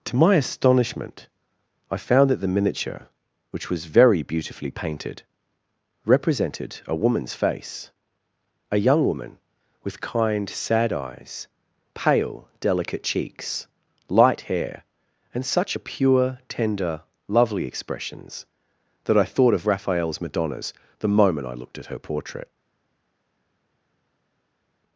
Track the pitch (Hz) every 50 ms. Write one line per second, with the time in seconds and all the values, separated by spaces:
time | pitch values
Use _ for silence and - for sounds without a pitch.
0 | _ - - 127 156 196 202 160 127 - - - - 127 127 127 120 - - -
1 | - - _ - - _ _ _ _ _ _ _ _ _ _ _ _ _ 90 95
2 | - - 123 135 139 135 127 82 98 92 92 101 98 98 - - - - 50 -
3 | - _ _ _ _ _ _ _ _ _ - 85 - - 92 82 82 82 76 110
4 | 127 123 104 82 73 - 80 80 78 - 76 - 73 69 - - - 82 78 71
5 | - 55 - - _ _ _ _ _ _ _ _ _ _ _ _ _ _ _ _
6 | _ 98 123 143 - 170 147 113 95 76 - - 64 55 - - - - 82 78
7 | 92 123 120 85 64 - - - 104 92 67 - - - - - - - _ _
8 | _ _ _ _ _ _ _ _ _ _ _ _ _ _ 104 104 101 123 143 165
9 | 147 104 80 67 58 55 50 _ _ _ _ _ _ _ _ _ _ 101 - -
10 | - - - 117 113 110 107 104 101 95 - - - - 113 113 117 110 95 73
11 | 65 64 64 - - - - - - _ _ _ _ _ _ _ _ _ _ -
12 | - 156 143 117 80 62 55 57 - _ _ _ - 104 92 90 87 - - -
13 | - - - 92 69 50 _ - - - - - - _ _ _ _ _ _ _
14 | _ _ 92 107 120 131 - - - - 95 87 76 52 50 - _ _ _ _
15 | _ _ _ _ _ _ - 120 131 - - 175 196 - - 202 _ - - -
16 | 135 135 131 127 127 127 131 127 _ _ - - 117 110 107 95 92 85 78 78
17 | _ _ _ _ _ - 101 117 123 110 110 95 76 64 - - - - 64 58
18 | - - - 52 50 50 - - - _ _ _ _ _ _ _ _ _ _ _
19 | _ - 110 104 95 - - - 131 123 107 87 85 104 98 92 - 104 90 87
20 | 85 80 78 - 85 78 - 92 82 76 65 55 - - - _ _ _ _ _
21 | - 104 104 107 104 95 82 73 67 62 62 60 62 _ - 69 67 - 67 64
22 | - - 76 73 - - - 50 50 _ _ _ _ _ _ _ _ _ _ _
23 | _ _ _ _ _ _ _ _ _ _ _ _ _ _ _ _ _ _ _ _
24 | _ _ _ _ _ _ _ _ _ _ _ _ _ _ _ _ _ _ _